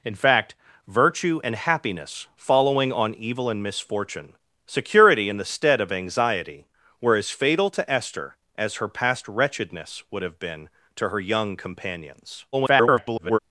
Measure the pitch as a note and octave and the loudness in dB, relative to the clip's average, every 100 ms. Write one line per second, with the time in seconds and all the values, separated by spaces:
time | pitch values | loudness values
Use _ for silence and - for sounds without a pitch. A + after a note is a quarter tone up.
0 | A#2 G2 C#3 A#2+ G#2+ - _ _ - G2+ | -10 2 4 4 2 -20 _ _ -2 4
1 | D#3 - F3+ D#3+ B2 A2+ - D#3+ - B2 | 4 2 -2 -2 -4 -4 -2 -2 -2 -8
2 | D2 - - _ - C3+ C#3 C#3 C3 A#2 | -10 -14 -16 _ 2 4 4 2 0 0
3 | A2 A2 A2+ A#2+ B2 G#2+ G2+ - - G#2 | -2 -2 -8 -4 -4 -4 -6 -8 -6 -6
4 | G2 - C#2 _ _ _ _ - - G#3+ | -6 -10 -14 _ _ _ _ -8 2 8
5 | G#3+ B2+ G2+ G2+ F#2+ - D3+ B2+ F#2+ F#2 | 8 6 0 -4 -6 0 2 2 0 -4
6 | F#2 B2 A#2+ G2 D#2 D2 _ _ _ _ | -4 -2 0 -2 -6 -16 _ _ _ _
7 | A#2+ G#2+ - - C#3 E3 G3 - - C3+ | 2 2 0 -2 0 0 0 -4 -2 -4
8 | - - C#2 _ _ - G#2+ - G#2+ - | -4 -12 -14 _ _ -8 -8 -6 -8 -2
9 | B2 B2+ - G#2 C#3 - F#2 E2+ E2 - | -2 -2 -6 -2 -2 -2 -8 -10 -14 -16
10 | _ G2+ F#2 E2 - D#2 D#2 _ _ - | _ -8 -8 -8 -10 -10 -16 _ _ -6
11 | G#2 G#2 F#2+ A2 G#2 F#2 F#2 F2 G2 F2 | -4 -4 -2 -2 -2 -8 -12 -10 -10 -10
12 | D2+ C2 - - - C3+ C3 C3+ A#2+ B2 | -14 -20 -20 -20 -6 -2 4 6 6 4
13 | - A2+ - A2 _ | 0 -4 0 0 _